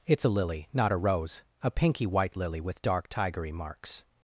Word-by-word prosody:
It's 150 -4 +5
a 135 - +7
lily, 85 -6 -1
not 105 -1 +4
a - - +4
rose; 90 -3 0 0.2
a - - +2
pinky 155 -8 +2
white 95 -1 +1
lily 85 -3 -3
with 90 +2 -6
dark 90 -1 0
tigery 90 -6 -2
marks. 80 -2 -6
95 Hz, 195 wpm, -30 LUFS, 80-100 Hz, 0.2 s, a